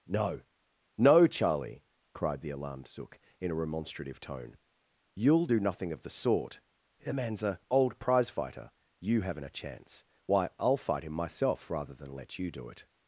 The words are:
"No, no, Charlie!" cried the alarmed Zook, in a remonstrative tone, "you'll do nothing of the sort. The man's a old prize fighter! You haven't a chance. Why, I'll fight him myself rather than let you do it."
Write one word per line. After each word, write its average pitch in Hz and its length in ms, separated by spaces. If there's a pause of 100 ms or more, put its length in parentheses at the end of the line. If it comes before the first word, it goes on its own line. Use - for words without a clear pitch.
"No, 95 380 (540)
no, 147 280
Charlie!" 71 580 (300)
cried 71 280
the 78 80
alarmed 69 380
Zook, - 320 (200)
in 90 100
a 82 60
remonstrative 78 640
tone, 62 380 (580)
"you'll 151 320
do 120 160
nothing 92 320
of 71 100
the - 60
sort. - 520 (380)
The 139 140
man's 113 300
a 98 180 (100)
old 131 300
prize 127 300
fighter! 64 420 (260)
You 110 220
haven't 76 240
a 69 40
chance. - 540 (240)
Why, 95 220 (100)
I'll 127 180
fight 76 280
him 78 80
myself 85 580
rather 73 220
than 69 200
let 67 260
you 90 120
do 64 180
it." - 180 (220)